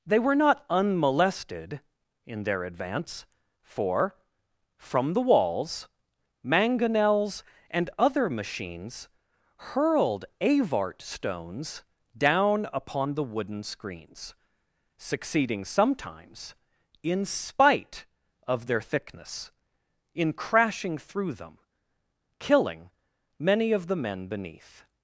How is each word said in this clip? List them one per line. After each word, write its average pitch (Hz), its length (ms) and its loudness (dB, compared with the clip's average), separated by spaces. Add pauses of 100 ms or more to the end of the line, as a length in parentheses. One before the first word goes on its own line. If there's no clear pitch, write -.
They 208 140 4
were 269 160 2
not 294 340 4
unmolested 160 1120 0 (440)
in 107 180 -8
their 98 200 0
advance, 90 640 -6 (360)
for, 107 540 0 (600)
from 139 360 0
the 226 80 2
walls, 131 680 2 (560)
mangonels 208 1000 2 (260)
and 175 200 -2 (100)
other 262 300 4
machines 98 800 -8 (500)
hurled 247 680 0 (160)
avart 165 600 0
stones 90 840 -8 (340)
down 196 560 2
upon 139 400 -2
the 147 100 -2
wooden 107 400 -4
screens, 85 680 -12 (640)
succeeding 120 680 -2
sometimes, - 920 -2 (480)
in 180 220 -2
spite - 800 0 (420)
of 123 180 -2
their 113 160 0
thickness, - 720 -6 (640)
in 160 160 0
crashing 208 680 2
through 185 360 -6
them, 82 260 -14 (800)
killing 92 500 2 (480)
many 214 360 2
of 175 140 0
the 185 100 0
men 98 300 -4
beneath. 95 580 -10 (180)